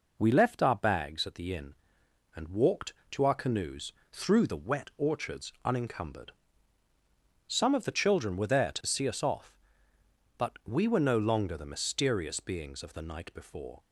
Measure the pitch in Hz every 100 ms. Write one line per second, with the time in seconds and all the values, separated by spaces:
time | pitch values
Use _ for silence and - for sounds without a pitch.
0 | _ _ 107 135 233 - 143 113 107 90
1 | 73 78 98 - 87 90 69 - _ _
2 | _ _ _ - 80 95 127 - - -
3 | _ - 139 135 131 110 80 69 - _
4 | _ - - 220 165 78 80 143 - -
5 | 147 151 - 71 - _ 120 123 120 -
6 | 82 62 60 _ _ _ _ _ _ _
7 | _ _ _ _ _ - 240 277 - -
8 | 196 190 110 90 104 135 98 - - -
9 | 135 - 143 - - _ _ _ _ _
10 | _ _ _ - 117 - - 120 226 226
11 | 139 117 107 110 98 80 73 73 - -
12 | 139 107 76 - - 87 73 67 82 -
13 | 80 80 80 - - 76 65 62 _